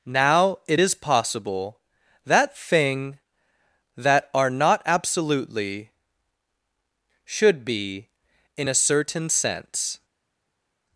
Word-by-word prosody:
Now 150 +9 +3
it 160 +1 +2
is 185 0 +4
possible 110 -5 -3 0.5
that 275 +1 +3
thing 135 -4 -1 0.8
that 140 +3 +2
are 135 -1 +2
not 150 +10 +2
absolutely, 145 - -2 1.3
should 200 - +2
be 100 -4 -6 0.5
in 140 -2 -4
a 130 - -1
certain 150 +4 +2
sense. - - -1
140 Hz, 90 wpm, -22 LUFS, 115-165 Hz, 1.3 s, is